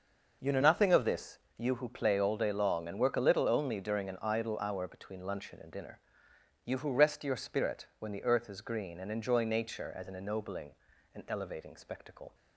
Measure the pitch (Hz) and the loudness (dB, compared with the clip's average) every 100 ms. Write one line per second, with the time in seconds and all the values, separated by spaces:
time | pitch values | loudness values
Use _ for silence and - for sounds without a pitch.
0 | _ _ _ _ 131 135 147 165 196 175 | _ _ _ _ 0 4 4 6 6 6
1 | 110 87 - - _ - 120 123 123 - | 6 -2 -4 -18 _ -4 -2 -2 -4 0
2 | 113 101 101 107 107 101 101 85 85 98 | 2 4 2 2 0 2 2 2 -2 0
3 | 131 - 131 170 123 123 143 107 95 104 | 2 4 4 4 4 2 0 -2 0 0
4 | 98 95 110 113 113 107 104 98 92 - | -2 -4 -2 0 0 -2 -2 -4 -6 -10
5 | - 92 92 101 - - 82 98 82 - | -14 -8 -4 -4 -6 -14 -12 -10 -10 -16
6 | _ _ _ - _ _ - 123 143 127 | _ _ _ -20 _ _ -4 -2 0 6
7 | 151 - 143 127 - 143 92 57 - _ | 4 4 -4 -4 -2 0 0 -2 -12 _
8 | 107 101 123 120 - 98 - 117 92 85 | -6 -2 2 2 2 -12 -4 -4 -4 -8
9 | 95 110 110 120 113 113 113 - 80 - | -4 -4 2 2 2 0 -2 -8 -8 -6
10 | 92 92 98 110 104 87 73 - _ _ | -8 -6 -4 -4 -4 -8 -8 -16 _ _
11 | _ - - 104 92 82 78 78 - 92 | _ -14 -6 -4 -4 -8 -10 -18 -12 -12
12 | - - - _ _ | -12 -16 -16 _ _